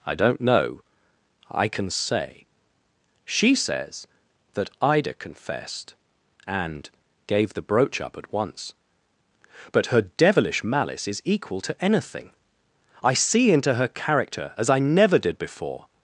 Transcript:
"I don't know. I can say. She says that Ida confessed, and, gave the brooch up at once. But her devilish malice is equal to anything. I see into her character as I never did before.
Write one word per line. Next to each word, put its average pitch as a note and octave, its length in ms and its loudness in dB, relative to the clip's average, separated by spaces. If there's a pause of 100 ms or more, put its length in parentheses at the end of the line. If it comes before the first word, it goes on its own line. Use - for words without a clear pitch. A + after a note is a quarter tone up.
"I D2+ 100 -4
don't G#2 260 2
know. C#2+ 400 2 (680)
I G#2 180 0
can G2+ 220 -4
say. - 580 -6 (760)
She B3+ 300 2
says - 520 -6 (480)
that G2 160 -4 (100)
Ida C#3+ 320 2
confessed, - 800 -12 (540)
and, E2+ 420 -6 (380)
gave G#2 260 0
the - 80 -8
brooch A2 400 0
up C2+ 160 -10
at - 160 -14
once. - 400 -6 (1000)
But G#2+ 160 2
her A#2 140 4
devilish C3 640 2
malice G#2 440 -4
is G2+ 160 -6
equal E3+ 380 -4
to - 240 -6
anything. F#3 460 -2 (760)
I C3 100 4
see A3+ 380 4
into C#3+ 220 4
her B2 140 0
character G#2+ 680 -2
as A2+ 100 0
I C3+ 100 4
never E3 400 4
did - 200 0
before. - 480 -10 (180)